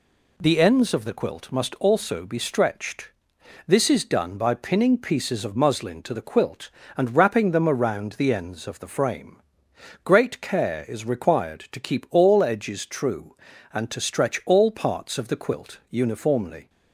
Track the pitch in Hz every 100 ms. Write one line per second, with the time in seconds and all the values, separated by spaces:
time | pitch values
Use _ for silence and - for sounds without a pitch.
0 | _ _ _ _ 156 160 175 262 233 139
1 | 110 - 104 76 - 131 123 - 196 214
2 | - 85 92 120 - - 175 - - -
3 | - _ _ _ - - - 208 - 277
4 | - 120 85 98 113 120 - 190 247 247
5 | - 139 - 113 110 104 147 123 98 82
6 | - 117 - 240 175 - - _ - -
7 | 127 127 196 233 202 160 165 131 117 104
8 | 104 - 139 104 85 90 - 98 90 -
9 | 135 87 - - _ _ _ _ - -
10 | - 196 247 - - 185 107 78 73 120
11 | 113 123 - 151 82 78 - 131 - 139
12 | - 170 185 208 143 110 - 98 - -
13 | 139 82 71 _ - - _ 107 113 -
14 | - - 123 - - 185 220 220 131 90
15 | - - 110 151 - 73 - - _ 110
16 | 123 107 160 135 90 78 - _ _